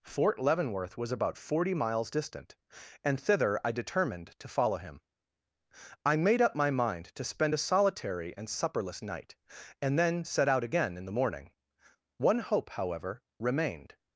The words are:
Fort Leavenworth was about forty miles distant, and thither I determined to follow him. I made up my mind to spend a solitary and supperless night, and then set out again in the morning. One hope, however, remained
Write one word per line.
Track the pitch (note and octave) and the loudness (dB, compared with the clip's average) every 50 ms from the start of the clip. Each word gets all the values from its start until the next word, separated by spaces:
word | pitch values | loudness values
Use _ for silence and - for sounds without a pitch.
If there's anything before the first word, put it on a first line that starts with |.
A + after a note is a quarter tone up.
| _ | _
Fort | - - C#3+ D3+ G3+ - - | -6 -2 2 2 2 2 2
Leavenworth | C3 C#3 D#3+ F3 E3 B2 G2+ F#2+ F#2 F2+ - | 2 2 2 2 0 -2 -2 -4 -4 -6 -6
was | - A#2+ A2+ | -6 -4 -4
about | B2 G#2+ - F#2 - | 0 0 0 -2 -2
forty | - - - D3+ D#3+ F3+ F#3+ F#3 | -6 -4 -2 0 0 2 0 0
miles | D#3+ A#2+ A2+ A2+ A2+ A#2 | 0 0 0 0 0 -2
distant, | - - D3+ D3 - - - - _ - _ _ _ - - - - - - - | -2 -2 -4 -4 -4 -12 -14 -14 _ -20 _ _ _ -20 -20 -20 -20 -20 -4 0
and | C#3+ C#3 C3+ | 0 0 2
thither | - - G#3 E3 B2+ G#2 G2+ - - | 4 2 4 6 4 2 2 2 0
I | A#2 A#2 | 0 -2
determined | A#2+ A#2 - - F#3 F#3 C3+ F#2 F2 E2+ - - _ | -2 -4 -2 0 0 0 0 -2 -6 -10 -14 -16 _
to | - | -16
follow | B2 - - B2 A2+ G2+ | -4 0 2 2 2 2
him. | E2+ F#2+ E2 C#2+ C#2+ _ _ _ _ _ _ _ _ _ _ _ _ _ _ - - - - - _ _ | -2 -4 -10 -14 -16 _ _ _ _ _ _ _ _ _ _ _ _ _ _ -20 -20 -20 -20 -20 _ _
I | C#3+ D3+ | 2 2
made | D#3 E3 G3 A#3 A#3+ | 4 4 4 6 6
up | A#3+ A3 - | 4 2 4
my | D3 C#3+ C#3+ | 2 0 2
mind | C#3 B2+ A#2+ A2+ F#2 E2+ E2+ - _ | 2 2 2 0 0 -4 -8 -14 _
to | - B2+ | -8 -8
spend | - - - D#3 D3+ | -8 0 0 2 2
a | D3+ D3 - | 2 0 0
solitary | - F#3 F#3+ G3+ G3 F#3 - - G#2 F#2 F2 E2 F2+ - | 2 4 4 4 4 2 0 -6 -4 -4 -4 -6 -8 -8
and | - A2 | -10 -10
supperless | - - - - D#3+ - A#2+ G2 F2+ F2 - | -8 -4 -4 -4 0 0 -2 -2 -2 -6 -8
night, | G#2+ G2+ F#2 D2+ - _ - _ _ _ - - - - - _ | -8 -8 -8 -8 -10 _ -20 _ _ _ -20 -20 -20 -20 -8 _
and | C#3 C3+ C#3 | -2 0 2
then | D3+ F3 E3+ E3+ F3 E3 | 4 2 2 0 -2 -4
set | - - - C#3 C3+ | -2 2 2 4 4
out | C3+ B2+ A#2+ | 4 2 0
again | A2+ C3 E3+ C#3+ G2 F2 F2+ | 0 0 0 0 0 -2 -6
in | F#2 | -8
the | F#2+ G2+ | -4 -2
morning. | A#2+ C3 A2+ E2 C#2+ C2+ - _ _ _ _ _ _ _ - _ _ _ _ _ _ | 0 0 0 -2 -6 -12 -16 _ _ _ _ _ _ _ -20 _ _ _ _ _ _
One | A#2+ E3 A3+ A#3+ | 2 2 2 2
hope, | G#3 - A3 E3 - - | 0 0 0 0 0 -2
however, | - - G2 F2+ E2+ E2 E2+ F#2 G#2+ - _ _ _ _ | -4 -4 -2 -2 -2 -4 -4 -6 -8 -8 _ _ _ _
remained | A2+ A#2+ B2+ D3+ E3 C3 F2 D2 C#2 - - _ _ _ _ | 0 0 2 2 0 -2 -4 -8 -14 -20 -20 _ _ _ _